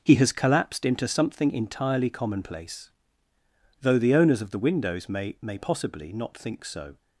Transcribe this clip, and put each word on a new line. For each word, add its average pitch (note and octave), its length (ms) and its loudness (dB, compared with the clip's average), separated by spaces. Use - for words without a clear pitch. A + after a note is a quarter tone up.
He D3+ 120 10
has B2 160 4
collapsed - 520 0
into B2+ 240 0
something D3+ 440 0
entirely B2+ 580 -2
commonplace; F#2+ 800 -8
though B2+ 180 4
the A#2+ 160 4
owners D3+ 260 6
of G#2 80 -8
the A2 80 -6
windows G#2 500 -2
may G2 360 -6
may G#2 160 -8
possibly E2+ 520 -6
not A2+ 240 -8
think - 300 -12
so. C#2+ 300 -14